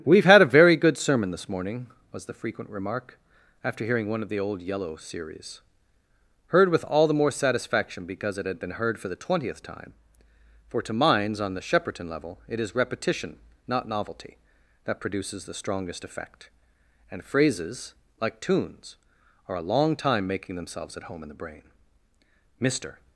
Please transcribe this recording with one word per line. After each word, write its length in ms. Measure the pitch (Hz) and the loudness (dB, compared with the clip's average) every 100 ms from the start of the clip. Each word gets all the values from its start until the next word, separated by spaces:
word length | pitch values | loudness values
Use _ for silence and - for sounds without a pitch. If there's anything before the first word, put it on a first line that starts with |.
'We've 220 | - 202 | 8 8
had 160 | 170 202 | 10 10
a 160 | 156 139 | 10 10
very 180 | 175 | 8
good 220 | 165 165 139 | 8 4 2
sermon 320 | - 131 95 | 0 0 0
this 180 | 87 - | -6 -6
morning', 380 | 92 92 120 123 _ _ | -6 -6 -8 -12 _ _
was 140 | 104 | -14
the 80 | - | -14
frequent 380 | 113 117 - 117 | -10 -10 -10 -12
remark, 480 | 104 98 123 - - _ _ _ _ | -8 -6 -6 -10 -20 _ _ _ _
after 220 | 127 - | -8 -6
hearing 240 | 110 120 104 | -2 0 0
one 140 | 110 | -4
of 60 | 101 | -4
the 100 | 104 | -2
old 200 | 98 98 | -2 -4
yellow 360 | 90 98 87 | -6 -4 -6
series, 680 | 78 - 90 80 - - - _ _ _ _ _ _ _ _ _ | -8 -12 -10 -10 -14 -16 -18 _ _ _ _ _ _ _ _ _
heard 220 | 170 190 | 6 6
with 140 | 165 | 4
all 200 | - 147 | 2 2
the 80 | 156 | 4
more 160 | 151 147 | 4 2
satisfaction 800 | - 135 120 - 113 - - 90 | 2 0 0 0 -2 -2 -10 -10
because 320 | 95 107 98 | -6 -6 -4
it 80 | 92 | -6
had 100 | 85 | -6
been 200 | 90 87 | -8 -4
heard 220 | 113 110 | -4 -4
for 100 | 95 | -8
the 60 | |
twentieth 460 | 90 - 180 117 - | -10 -2 -2 -2 -10
time; 320 | - 82 - - _ _ _ _ - - _ | -14 -16 -18 -20 _ _ _ _ -20 -20 _
for 140 | 123 | -6
to 100 | - | -4
minds 480 | 113 156 113 104 104 | 2 4 4 0 -4
on 140 | 101 | -4
the 80 | 92 | -6
Shepperton 480 | - 170 135 - 85 | 0 0 0 -8 -10
level 320 | 80 82 92 - | -10 -12 -16 -10
it 120 | 113 | -6
is 140 | 107 | -4
repetition, 640 | 123 123 120 - - 85 - - _ - | -2 -4 -2 -4 -4 -8 -14 -20 _ -6
not 200 | 123 110 | -4 -4
novelty, 500 | 107 98 - - _ _ _ _ _ | -6 -6 -12 -18 _ _ _ _ _
that 140 | - 110 | -8 -6
produces 460 | 107 98 95 101 | -4 -6 -6 -10
the 80 | 92 | -12
strongest 500 | - - 95 92 - | -10 -6 -4 -6 -10
effect; 460 | - - - _ - _ _ _ _ _ _ | -12 -12 -14 _ -20 _ _ _ _ _ _
and 120 | 92 | -16
phrases, 680 | - 139 151 95 82 123 - _ _ _ | -2 2 2 2 -8 -10 -16 _ _ _
like 220 | 110 - | -6 -4
tunes, 540 | - 185 85 - - - _ _ _ _ - | -2 0 -2 -12 -20 -20 _ _ _ _ -10
are 100 | 90 | -8
a 100 | 82 | -2
long 280 | 120 156 | 2 2
time 300 | 147 143 113 | 0 0 0
making 300 | 92 95 - | -2 -6 -6
themselves 420 | 90 82 - 80 85 | -12 -10 -10 -12 -12
at 60 | |
home 180 | - 85 | -14 -14
in 80 | 76 | -14
the 120 | 76 | -14
brain. 200 | 82 76 _ _ _ _ _ _ _ _ _ _ | -14 -14 _ _ _ _ _ _ _ _ _ _
Mister. 420 | 127 127 71 - _ | -2 -2 -10 -16 _